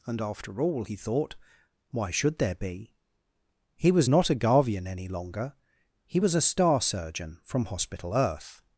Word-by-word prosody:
And 115 -2 -5
after 105 +2 -7
all, 150 -9 0
he 105 0 -8
thought, - - -3 0.6
why 105 -6 -4
should 145 - +1
there 90 - 0
be? 95 +3 -10 0.8
He 175 - +4
was 165 -8 +4
not 165 +7 +5
a 155 - +4
Garvian 115 -5 +3
any 95 0 -9
longer. 95 +9 -7 0.5
He 175 - 0
was 195 -2 +3
a 170 - +3
Star 165 -2 +5
Surgeon 85 -3 -3
from 125 -4 -2
Hospital 90 -4 -5
Earth. - - -1
115 Hz, 165 wpm, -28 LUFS, 95-145 Hz, 0.8 s, not